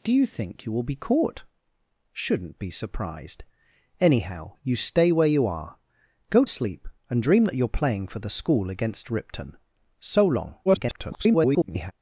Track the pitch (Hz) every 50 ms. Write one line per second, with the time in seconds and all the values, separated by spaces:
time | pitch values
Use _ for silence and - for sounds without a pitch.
0 | _ 220 247 269 269 220 - - 107 87 - - - 113 107 120 120 131 139 -
1 | - - 240 311 - - - - - _ _ _ _ _ _ _ _ _ _ _
2 | _ _ _ - - - - 107 90 80 - _ 101 92 - - - 107 - -
3 | 107 85 78 78 69 - - - - _ _ _ _ _ _ _ _ _ _ _
4 | 185 170 143 117 82 90 92 82 78 92 - _ _ 131 123 117 - - _ 170
5 | 170 175 170 160 160 151 151 143 127 101 85 80 78 - - _ _ _ _ _
6 | _ _ _ _ _ _ - 233 277 - - - 127 104 82 - - - - _
7 | _ _ 127 120 110 135 180 226 226 196 - 131 127 113 - - 151 139 110 98
8 | 98 92 - 107 101 104 - - - - 156 110 95 92 95 - 113 113 101 -
9 | - - 117 107 - - - - 71 71 - - _ _ _ _ _ _ _ _
10 | - - - 208 208 180 135 98 80 - - _ _ 190 190 - - 120 - -
11 | - - - - - 226 233 165 160 135 139 143 160 - 160 - - 95 - _